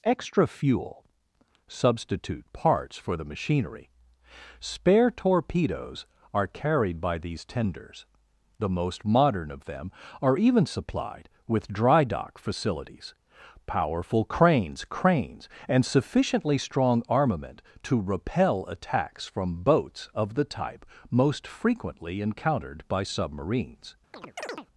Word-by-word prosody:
Extra 215 -6 +2
fuel, 130 -8 -1 0.6
substitute 120 -2 -2
parts - - +1
for - - -4
the 80 -2 -8
machinery, 75 - -3 0.7
spare 225 +7 +4
torpedoes 170 - -1 0.3
are 100 -2 +1
carried 110 - 0
by 85 0 -2
these 85 -1 -10
tenders. 110 -8 -6 0.5
The 105 - -2
most 90 +1 -3
modern 105 - +3
of 70 - -14
them 90 - -10 0.3
are 130 0 +5
even 230 -3 +5
supplied - - -7 0.2
with 110 -2 0
dry 125 +10 +5
dock - - -6
facilities, - - -6 0.5
powerful 90 +7 0
cranes 120 - +3
cranes, - - 0 0.2
and 130 -1 +4
sufficiently 175 - +2
strong 125 -4 +2
armament 110 - +1 0.2
to 125 - +1
repel 100 - 0
attacks - - -4
from 90 -2 -5
boats - - +2
of 105 0 -2
the 145 - +2
type - - -8 0.3
most 130 +4 +2
frequently 105 - -3
encountered 110 +9 -3
by - - -1
submarines. 70 -1 -5
115 Hz, 110 wpm, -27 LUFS, 90-150 Hz, 0.7 s, are